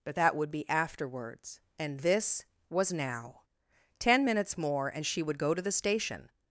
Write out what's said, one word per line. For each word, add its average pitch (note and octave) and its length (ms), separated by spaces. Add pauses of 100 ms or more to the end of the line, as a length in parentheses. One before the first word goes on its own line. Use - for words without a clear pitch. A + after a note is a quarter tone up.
But D3 140
that E3 200
would D3+ 160
be D3+ 180
afterwards, C3 920 (160)
and D3 220
this F3+ 460 (240)
was F#3 240
now! B2 500 (560)
Ten B3+ 260
minutes A3 320
more, C#3+ 320
and D#3 180
she - 160
would D3 160
go D3 160
to F3+ 60
the G3 100
station! G3+ 600 (200)